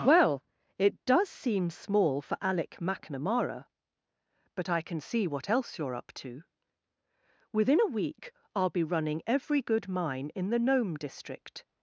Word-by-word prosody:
"Well, 290 - +7 0.4
it 200 +1 +2
does 350 +10 +5
seem 200 -9 -1
small 170 -5 +1
for - - -4
Alec 190 -4 -1
McNamara, 185 - -2 0.9
but 180 -1 -4
I 170 -1 +2
can 165 0 -6
see 215 +6 -1
what 145 +1 -5
else 245 +3 +1
you're 135 -6 -3
up 120 - -10
to." 130 +3 -10 1.1
"Within 240 - +5
a 460 - +5
week 310 - -4 0.2
I'll 185 -2 +2
be 170 0 0
running 155 -1 -1
every 280 +4 +2
good 220 -5 0
mine 150 -6 -3
in 185 +2 -2
the 235 - +3
Nome 240 -7 +2
district." 145 -2 -10
190 Hz, 150 wpm, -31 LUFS, 155-235 Hz, 1.1 s, Well